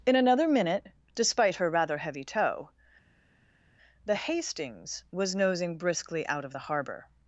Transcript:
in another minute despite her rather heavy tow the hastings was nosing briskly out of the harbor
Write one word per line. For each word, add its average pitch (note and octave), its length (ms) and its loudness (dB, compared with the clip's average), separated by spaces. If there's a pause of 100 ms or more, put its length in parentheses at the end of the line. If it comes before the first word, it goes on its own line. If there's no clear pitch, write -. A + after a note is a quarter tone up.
in B3+ 120 4
another B3+ 320 6
minute G3+ 420 2 (240)
despite G#3+ 440 2
her F3 120 0
rather D#3 300 0
heavy C#3+ 240 -8
tow D3+ 480 -2 (1400)
the G#3 80 2
hastings D#3 960 -6
was F#3 240 -2
nosing F3+ 420 0
briskly E3 480 -4
out C#3+ 180 -4
of C3+ 120 -12
the C3+ 80 -10
harbor C#3 480 -6 (180)